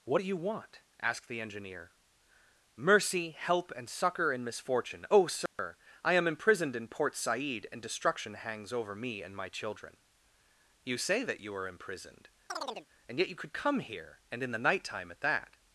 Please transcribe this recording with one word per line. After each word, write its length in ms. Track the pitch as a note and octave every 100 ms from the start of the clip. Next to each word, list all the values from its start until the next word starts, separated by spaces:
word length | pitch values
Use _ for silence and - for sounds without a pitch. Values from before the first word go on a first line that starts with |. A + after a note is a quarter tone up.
"What 160 | - D3+
do 60 |
you 140 | F#3+ F#3+
want?" 460 | F3+ A3 - - _ -
asked 260 | A2+ A#2+ -
the 140 | A#2
engineer. 500 | A2 G#2 G2 F2+ E2+ _ _ _ _ _ _ _ _ -
"Mercy, 540 | D3+ G#3 - F#3 E3
help, 380 | D3+ - F3+ F3
and 140 | A#2+ A#2+
succor 420 | - F3+ F3 D#3+
in 140 | B2+
misfortune, 600 | A#2+ - - B2 - F2 -
oh, 160 | G3+
sir! 500 | E3+ - - - F2+ - - -
I 80 | D#3+
am 140 | F3+ E3+
imprisoned 480 | D3+ - G#3 D#3
in 120 | A#2 A2+
Port 280 | - C#3+
Said 500 | - B2+ A#2 C#3+ A2+ -
and 80 | A#2+
destruction 540 | A2 - E3+ - A2+
hangs 360 | G#2 A#2 G#2+ G2
over 240 | A#2+ G#2
me 280 | G2+ B2 G#2
and 120 | F2
my 140 | G2 F#2
children." 480 | - G#2+ G2+ E2 - _ _ _ _ _ _ _ _
"You 140 | - B2
say 240 | - G#3
that 180 | A3 G#2
you 140 | G#2
are 120 | G2 F#2+
imprisoned, 640 | F2 - F#2 - - - _ _ F4 C#4 G3+ D#3 _ -
and 100 | B2
yet 100 | F#3
you 60 |
could 180 | F3+ D#3+
come 280 | - C#4+ C4+
here, 400 | - F#2+ D2+ D2 _
and 120 | A#2+
in 100 | B2+
the 60 | A2+
night 260 | C#3 F#3+
time 260 | - G2+ F2
at 120 | E2+
that." 340 | C#3+ C#3 - _ _